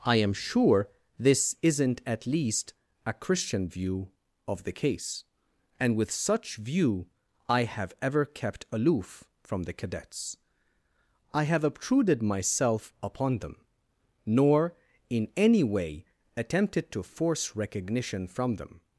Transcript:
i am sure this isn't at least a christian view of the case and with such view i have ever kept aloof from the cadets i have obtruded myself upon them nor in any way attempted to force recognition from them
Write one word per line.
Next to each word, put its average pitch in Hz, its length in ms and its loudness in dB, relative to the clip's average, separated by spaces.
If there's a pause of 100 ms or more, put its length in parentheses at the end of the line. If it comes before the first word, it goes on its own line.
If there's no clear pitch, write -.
i 120 120 4
am 104 180 4
sure 123 560 4 (300)
this - 420 4
isn't 139 440 2
at 117 200 -4
least 127 480 -2 (320)
a 110 80 -2
christian 107 560 -2
view 92 400 -4 (380)
of 98 160 -6
the 95 80 -6
case - 540 -4 (540)
and 120 160 2
with 110 160 0
such - 460 -2
view 113 520 0 (400)
i 123 160 2
have 104 380 -6
ever 143 240 0
kept - 460 -8
aloof 117 540 -2 (180)
from 92 200 -4
the 87 100 -8
cadets - 640 -12 (960)
i 151 100 2
have 156 200 2
obtruded 170 580 2
myself 107 800 0
upon 127 380 -4
them 82 180 -12 (680)
nor 143 500 4 (340)
in 113 260 -2
any 214 280 6
way 90 420 -2 (320)
attempted 170 540 -2
to 98 120 -4
force - 520 -4
recognition 101 720 -4
from 123 280 -2
them - 260 -16 (160)